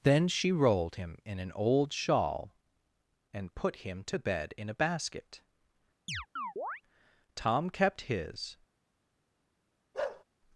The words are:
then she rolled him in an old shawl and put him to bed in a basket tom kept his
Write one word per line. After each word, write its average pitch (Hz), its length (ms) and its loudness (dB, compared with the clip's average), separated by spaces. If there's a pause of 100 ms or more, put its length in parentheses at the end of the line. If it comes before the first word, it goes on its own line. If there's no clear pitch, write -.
then 147 240 6
she 180 240 2
rolled 110 440 4
him 85 320 -8
in 98 160 -6
an 92 120 -6
old 135 380 4
shawl 98 600 0 (800)
and 98 200 -8
put - 240 -2
him 95 280 -10
to 190 140 -4
bed 87 380 -2
in 107 120 -8
a 110 60 -6
basket - 680 -4 (1900)
tom 139 340 0
kept - 400 -2
his - 480 -6 (2000)